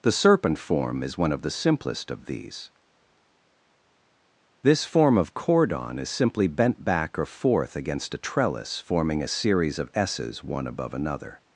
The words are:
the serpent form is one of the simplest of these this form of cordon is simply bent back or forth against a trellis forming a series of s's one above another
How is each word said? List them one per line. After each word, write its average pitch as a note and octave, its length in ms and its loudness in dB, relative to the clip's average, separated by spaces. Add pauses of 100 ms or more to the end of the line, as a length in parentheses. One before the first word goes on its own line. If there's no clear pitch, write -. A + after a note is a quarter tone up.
the A#2+ 80 6
serpent F3+ 460 4
form C2 460 -2
is C2+ 140 -8
one E2 140 2
of C#2+ 120 -4
the D2+ 80 -2
simplest - 580 -2
of A1+ 160 -8
these - 460 -12 (1900)
this D3 200 4
form D3 340 4
of F2 160 2
cordon D#2+ 680 0
is C2 100 -6
simply A2+ 380 2
bent A2+ 360 0
back E2 360 0
or D#2 60 0
forth F#2+ 500 0
against C#2+ 400 -6
a - 20 -10
trellis D#2+ 600 -4
forming D#2+ 420 0
a C2+ 60 -4
series F2 500 0
of C#2 160 -6
s's C2 500 -4
one C2+ 220 -6
above B1 300 -8
another C#2+ 460 -6 (140)